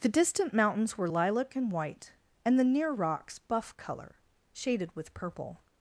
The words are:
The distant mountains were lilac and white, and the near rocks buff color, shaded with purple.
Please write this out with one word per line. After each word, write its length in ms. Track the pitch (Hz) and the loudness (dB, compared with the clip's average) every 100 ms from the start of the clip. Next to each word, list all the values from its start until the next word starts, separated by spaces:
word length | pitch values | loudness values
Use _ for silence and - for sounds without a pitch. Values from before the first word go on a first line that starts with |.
The 80 | 240 | 2
distant 420 | 302 339 - 359 | 4 2 2 0
mountains 460 | 214 214 208 220 - | 2 2 2 -2 -2
were 100 | 170 | 0
lilac 500 | 170 180 226 269 269 | 2 2 0 -2 -4
and 140 | 240 | -2
white, 440 | 170 151 - - _ _ _ | -2 -4 -8 -20 _ _ _
and 140 | 240 254 | 4 4
the 40 | |
near 280 | 254 269 311 | 6 4 0
rocks 480 | 247 165 156 - - | 0 0 -2 -6 -20
buff 360 | _ 226 - - | _ -4 -4 -14
color, 400 | - 127 - - _ _ _ | -10 -10 -10 -20 _ _ _
shaded 420 | - 262 233 170 | -6 -2 -2 -2
with 200 | - 160 | -8 -14
purple. 460 | - 175 - 127 165 _ _ | -10 -10 -8 -12 -12 _ _